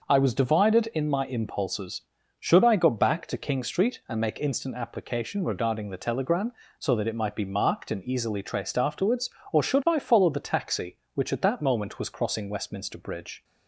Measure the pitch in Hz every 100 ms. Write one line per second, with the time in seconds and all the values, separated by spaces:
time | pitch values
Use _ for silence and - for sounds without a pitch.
0 | - 139 135 117 127 160 214 226 220 160
1 | 151 143 135 123 107 - 95 - 92 -
2 | _ _ _ _ - 185 233 208 160 110
3 | 113 175 - - - 135 120 - 233 -
4 | - 113 110 - 147 - 135 120 117 -
5 | - 120 113 202 151 92 113 110 104 95
6 | - 120 131 170 226 _ - _ - 110
7 | 107 113 107 - 98 101 123 214 - 107
8 | 123 127 113 101 - 104 98 - 135 -
9 | 196 240 - - - - - 277 302 320
10 | - 226 180 139 - 147 - - 90 _
11 | _ - 131 131 190 240 147 117 104 -
12 | 113 - 120 - 101 104 - 101 - 87
13 | - 87 - - _ _